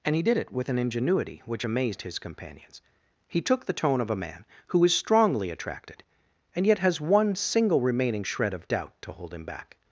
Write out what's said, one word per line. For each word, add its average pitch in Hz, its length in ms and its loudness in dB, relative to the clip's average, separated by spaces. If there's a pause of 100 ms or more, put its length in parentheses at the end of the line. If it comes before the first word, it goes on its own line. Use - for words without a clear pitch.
And 151 120 0
he 160 80 0
did 220 160 2
it - 140 -4
with 123 180 -2
an 123 100 0
ingenuity 120 640 0
which 117 200 -6
amazed 117 400 -2
his 90 160 -8
companions. 76 640 -14 (460)
He 170 140 -2
took 254 240 0
the - 140 -4
tone 135 200 2
of 110 100 -2
a 107 60 0
man 85 300 -10 (220)
who 175 160 4
is 175 100 6
strongly 175 560 2
attracted, - 540 -10 (520)
and 185 100 0
yet 208 140 4
has 170 220 2
one 202 340 4
single 196 460 2
remaining 123 420 0
shred 104 300 -2
of 87 140 -10
doubt 90 340 -2
to - 100 -10
hold 85 220 -10
him 82 100 -10
back. - 340 -12 (140)